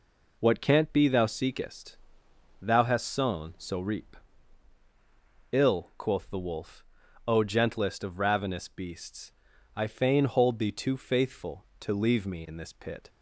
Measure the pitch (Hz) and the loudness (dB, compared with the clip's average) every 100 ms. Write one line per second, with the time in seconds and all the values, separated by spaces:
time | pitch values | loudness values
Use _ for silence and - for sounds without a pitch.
0 | _ _ _ _ 117 117 - 147 160 147 | _ _ _ _ 2 2 4 4 4 2
1 | 147 127 110 - 131 - - - - - | 4 4 2 0 -4 -4 -10 -12 -20 -20
2 | - - _ - _ - 98 117 120 120 | -20 -20 _ -20 _ -10 2 4 4 0
3 | - - 131 87 80 - - 92 95 104 | 0 -2 0 -2 -8 -14 -8 -4 -4 -6
4 | - - - _ _ - - _ _ _ | -8 -20 -20 _ _ -20 -20 _ _ _
5 | _ _ _ _ _ 127 139 90 - _ | _ _ _ _ _ 2 4 2 -4 _
6 | - 98 - 98 90 80 - - - _ | -2 -2 -2 -6 -4 -6 -10 -20 -20 _
7 | _ - - 113 104 110 117 110 98 - | _ -12 0 2 2 2 2 0 -4 -2
8 | 98 87 101 104 98 87 - - 90 82 | -10 -2 0 0 -2 -6 -10 -10 -10 -10
9 | - - - _ _ _ _ - 110 - | -16 -18 -20 _ _ _ _ -6 -6 0
10 | 131 143 135 127 123 113 107 - - 135 | 2 4 2 4 2 2 -4 -2 -4 -4
11 | - 127 131 - 85 71 _ _ - 101 | -2 0 0 -4 -12 -12 _ _ -6 0
12 | 113 120 98 87 82 80 80 - - 85 | 2 2 -2 -8 -10 -12 -12 -12 -12 -12
13 | - _ | -16 _